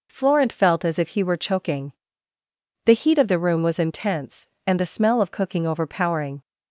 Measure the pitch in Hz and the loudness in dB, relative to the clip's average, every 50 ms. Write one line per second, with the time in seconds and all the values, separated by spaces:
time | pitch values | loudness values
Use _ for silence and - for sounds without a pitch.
0 | _ _ _ - 262 269 294 302 277 233 - _ 202 180 165 165 - 170 160 - | _ _ _ -2 0 2 4 4 2 0 0 _ 2 2 2 2 0 -2 0 0
1 | 165 - - 208 190 180 180 165 - - 196 185 - - 147 139 135 143 _ _ | -2 -2 -2 -4 -2 -2 -2 -2 -2 -4 -4 -4 -2 -4 -6 -6 -6 -12 _ _
2 | _ _ _ _ _ _ _ _ _ _ _ _ _ _ _ _ _ - 233 - | _ _ _ _ _ _ _ _ _ _ _ _ _ _ _ _ _ 4 4 4
3 | - 311 320 302 254 190 190 170 170 175 170 165 165 165 165 - 165 160 - - | 4 2 2 2 2 2 0 0 2 0 0 2 0 0 0 0 -2 -2 -4 -4
4 | - 208 185 151 135 - - - - _ _ _ _ - 185 180 185 - - - | -4 -4 -4 -4 -6 -10 -16 -18 -20 _ _ _ _ -2 0 0 -2 -4 -2 0
5 | 214 220 240 240 202 - - - 190 - - 170 165 165 160 160 165 147 - - | 0 2 2 2 0 -2 -2 -6 -6 -2 -2 -2 -2 -2 -2 -2 -4 -6 -4 -4
6 | 180 170 170 156 147 139 139 143 _ _ _ _ _ _ | -2 -2 -2 -2 -4 -6 -8 -12 _ _ _ _ _ _